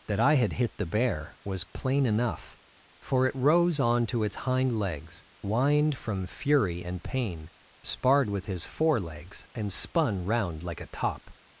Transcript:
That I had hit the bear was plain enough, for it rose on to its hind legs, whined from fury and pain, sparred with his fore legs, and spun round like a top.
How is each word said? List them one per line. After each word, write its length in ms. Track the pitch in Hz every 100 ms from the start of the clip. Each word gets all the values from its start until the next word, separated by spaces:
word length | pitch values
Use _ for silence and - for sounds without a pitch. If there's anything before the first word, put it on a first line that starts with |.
| -
That 120 | 101
I 160 | 123
had 180 | 147 107
hit 240 | 76 120 -
the 80 |
bear 520 | 85 107 123 78 76 -
was 200 | 101 95
plain 420 | - - 131 139
enough, 520 | 127 107 120 80 - - - - - -
for 240 | - 131
it 100 | 131
rose 440 | 131 131 170 175 147
on 260 | 123 120 117
to 160 | 120
its 120 | 107 - -
hind 240 | 127 131
legs, 520 | 110 98 76 80 - - -
whined 560 | 98 110 139 147 151 139
from 300 | - 95 90
fury 560 | - 139 147 95 87
and 200 | 87 90
pain, 460 | - 131 117 82 78 - - -
sparred 460 | - - 127 143 113
with 160 | 101
his 200 | - 90
fore 340 | - - 160 123
legs, 480 | 82 76 82 - -
and 160 | 120 104
spun 520 | - - 165 143 98
round 400 | 90 117 92 78
like 180 | 87 82
a 60 | 80
top. 440 | - 117 - - - - -